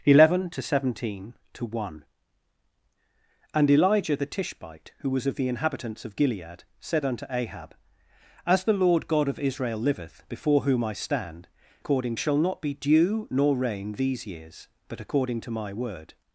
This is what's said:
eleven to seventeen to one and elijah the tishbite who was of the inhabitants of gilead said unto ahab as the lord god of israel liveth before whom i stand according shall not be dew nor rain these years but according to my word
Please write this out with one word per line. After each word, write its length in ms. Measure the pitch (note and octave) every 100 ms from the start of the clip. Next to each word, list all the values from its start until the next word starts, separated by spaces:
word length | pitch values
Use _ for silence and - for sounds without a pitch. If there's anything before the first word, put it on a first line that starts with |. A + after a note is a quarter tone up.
eleven 460 | - C#3+ D#3 F#3 F3+
to 140 | -
seventeen 720 | - C#3 C3 A2+ A2+ G2+ G#2 - _
to 100 | -
one 400 | A#2 A#2 G2+ D#2 _ _ _ _ _ _ _ _ _ _ _ _ _ _ _
and 160 | D#3 C#3+
elijah 480 | C#3+ F#3 G#3+ - C#3+
the 80 |
tishbite 680 | C#3+ - F3+ - E2+ D#2+ - _
who 100 | C3+
was 160 | C3 C3
of 80 |
the 120 | - B2+
inhabitants 580 | B2 D#3 C3 A#2 G#2+
of 100 | A2+
gilead 480 | - C#3+ G#2 E2 F2 _ _
said 260 | - D#3
unto 220 | C#3 A#2+ -
ahab 460 | B2+ A2+ F2+ D#2 - _ _ _ _ - - -
as 160 | F#3
the 100 | -
lord 340 | G3+ F3+ E3+ -
god 200 | D3+ C#3
of 100 | C3
israel 400 | C#3 B2+ B2 A2
liveth 460 | B2+ C3+ E2 - _
before 340 | A#2 D3+ D3
whom 220 | A#2+ B2+
i 100 | A2
stand 560 | G#2 - C3+ F2 E2 F2+ _ _ _
according 400 | - C3+ A#2+ A2+
shall 220 | - C#3+
not 240 | F3 -
be 100 | D3+
dew 560 | C#3+ C#3+ D#3 F3+ A3 G#3
nor 280 | C3 C#3+ C3
rain 340 | B2+ G2+ G2+
these 340 | G#2 C3+ B2 G#2+
years 420 | E2 D#2+ - - _ _
but 140 | G#2+
according 400 | G#2+ C#3+ B2+ A#2
to 80 | A#2
my 240 | A2+ G#2
word 400 | G2 B2 E2+ D#2+ _ _